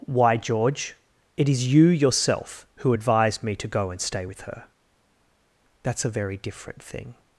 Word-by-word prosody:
"Why, 120 -4 +3
George, 115 +4 -2 0.4
it 145 -1 +1
is 125 -1 0
you 155 +2 +9
yourself 145 -8 +1
who 130 - +1
advised 110 -1 +1
me 105 -3 -4
to 110 - -8
go 100 -4 -3
and 90 0 -12
stay 90 - -4
with 95 +1 -13
her." - - -14 1.2
"That's 125 0 -3
a - - 0
very 100 -3 -5
different 100 - -13
thing. - - -14
115 Hz, 160 wpm, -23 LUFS, 105-130 Hz, 1.2 s, you